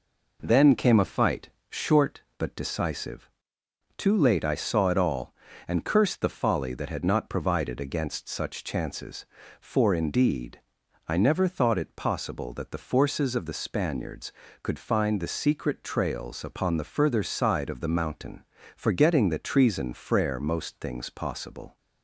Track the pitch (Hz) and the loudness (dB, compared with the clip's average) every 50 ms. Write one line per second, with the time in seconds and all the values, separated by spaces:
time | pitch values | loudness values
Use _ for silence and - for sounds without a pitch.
0 | _ _ _ _ _ _ _ _ 78 80 113 131 147 147 127 - - 127 113 104 | _ _ _ _ _ _ _ _ 0 4 6 8 8 8 6 6 6 6 6 6
1 | 95 - - - 117 90 67 - - - _ _ _ _ - - - - 151 151 | 4 2 0 0 2 2 0 -2 -8 -20 _ _ _ _ -10 -10 0 4 4 4
2 | 143 135 _ - _ _ _ _ 82 73 _ - 78 - - - 90 82 76 - | 4 2 _ -12 _ _ _ _ -6 -6 _ -8 -8 -6 -4 -2 -2 -2 -4 -6
3 | - 58 58 58 - _ _ _ _ _ _ _ _ _ _ _ _ _ _ - | -8 -10 -12 -12 -16 _ _ _ _ _ _ _ _ _ _ _ _ _ _ -2
4 | - 190 214 208 151 123 101 80 - 78 76 - - - - 107 98 92 90 92 | 0 2 4 6 4 4 4 2 2 -2 -2 -2 -4 0 0 2 2 4 2 2
5 | 92 82 69 64 60 - _ _ _ - - - - - 87 82 - - - 214 | 2 2 0 -2 -6 -8 _ _ _ -20 -20 -18 -6 -2 -2 -2 -2 2 2 2
6 | 214 - - _ - - - - - 113 92 76 67 64 62 65 73 67 78 73 | 2 2 0 _ -4 -4 -2 0 0 0 0 0 -2 -4 -6 -6 -6 -6 -4 -2
7 | 82 92 101 110 - _ - 92 76 90 87 85 73 60 62 65 71 69 - 82 | 0 2 2 0 0 _ -6 -2 0 0 0 0 0 -2 -4 -6 -6 -4 -2 -2
8 | 78 76 - - _ - - - 80 76 - - - - - 95 80 78 - - | -2 -2 -6 -10 _ -10 -6 -6 -6 -6 -6 -10 -10 -4 -4 -2 -2 -2 -6 -8
9 | 65 53 50 - - _ _ - - - - _ _ - - 135 120 104 92 82 | -12 -12 -14 -14 -18 _ _ -20 -20 -20 -20 _ _ -4 0 2 2 4 2 2
10 | 80 76 71 80 131 113 73 64 60 58 - - _ _ _ _ _ _ _ _ | 0 0 2 2 2 2 2 -2 -6 -10 -12 -20 _ _ _ _ _ _ _ _
11 | _ - 80 87 101 135 156 170 190 175 - - 135 117 110 92 80 _ _ - | _ -2 0 2 4 2 4 2 0 -2 0 0 0 0 2 0 -2 _ _ -6
12 | - 123 98 82 - - 69 - 67 62 60 71 71 _ - 80 - - - 127 | -4 -4 -2 -2 -6 -10 -8 -8 -8 -8 -6 -8 -8 _ -10 -12 -6 0 2 2
13 | 143 139 - - 147 127 117 117 85 78 80 - - - - 107 95 82 71 64 | 2 2 0 -2 -4 -2 -2 -4 -4 -4 -8 -8 -10 -6 -4 -2 -2 -2 -2 -4
14 | 55 53 55 55 - - _ - - - - _ - - 82 - - - 113 107 | -6 -8 -12 -12 -14 -16 _ -18 -20 -20 -20 _ -6 -6 -6 -6 -2 -2 0 0
15 | 107 107 107 95 85 78 - - - 147 151 - - 151 135 _ - - - 120 | 2 0 0 -2 -2 -6 -6 -2 0 0 -2 0 -2 -4 -4 _ -10 -4 -2 0
16 | 98 82 65 58 60 60 58 - - 78 - - 101 87 85 80 73 - - - | 0 0 -2 -4 -8 -10 -10 -10 -12 -10 -6 -2 -2 0 0 0 -2 -4 0 0
17 | 147 151 120 110 95 - - - 123 113 98 78 71 - 71 62 65 80 82 85 | 2 2 2 0 -2 -2 -4 -2 0 0 0 0 -2 -4 -6 -4 -2 0 0 0
18 | 82 78 78 _ - 52 52 - - _ _ _ - - - _ - 117 92 90 | 0 -2 -4 _ -12 -12 -12 -14 -18 _ _ _ -20 -20 -20 _ -2 -2 2 4
19 | 143 165 175 143 110 87 80 76 - - - 139 131 117 90 80 65 62 60 - | 2 4 4 4 2 2 0 -2 -4 0 4 4 4 4 4 0 -4 -4 -6 -10
20 | - - 120 104 87 73 65 64 71 76 85 82 - - _ _ - 69 62 62 | -4 0 0 2 2 0 -2 -2 -2 -2 -2 -2 -4 -8 _ _ -8 -6 -6 -6
21 | 62 - _ - 80 71 - - - 57 - - 55 - _ _ _ _ _ _ | -8 -10 _ -8 -8 -6 -6 -8 -12 -12 -12 -14 -14 -14 _ _ _ _ _ _